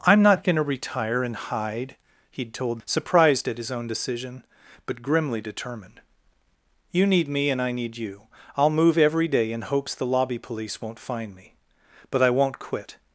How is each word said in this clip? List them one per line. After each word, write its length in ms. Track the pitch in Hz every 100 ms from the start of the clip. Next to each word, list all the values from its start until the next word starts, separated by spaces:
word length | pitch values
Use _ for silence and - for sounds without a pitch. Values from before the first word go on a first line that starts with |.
"I'm 200 | - 208
not 200 | 208 190
going 120 | -
to 80 | 160
retire 600 | 143 131 - 135 110 123
and 120 | 123
hide," 600 | 110 - 117 107 110 131 - _ _ _
he'd 240 | - 117
told 240 | - 123 117
surprised 640 | - - - 175 160 135 -
at 80 | 117
his 160 | 113
own 160 | 123 117
decision, 560 | 110 - 117 127 127 _ _ - -
but 160 | - 120
grimly 400 | 120 160 151 113
determined. 640 | 107 - 123 117 92 - _ _ _ _ _ _ _ _ _
"You 160 | 175 196
need 240 | 185 143
me 180 | 143 143
and 140 | 127
I 100 | 127
need 240 | 123 117 117
you. 280 | 107 98 _ - - -
I'll 120 | 147
move 280 | 156 165 160
every 300 | 151 165 165
day 240 | 135 113
in 100 | 113
hopes 320 | 110 139 139
the 100 | -
Lobby 340 | 123 127 127 120
police 440 | - 110 110 -
won't 180 | 110 113
find 340 | - 120 110
me, 200 | 92 92 _ _ _ _ - -
but 120 | 127
I 60 | 127
won't 300 | 123 135 131
quit." 400 | - 110 - - _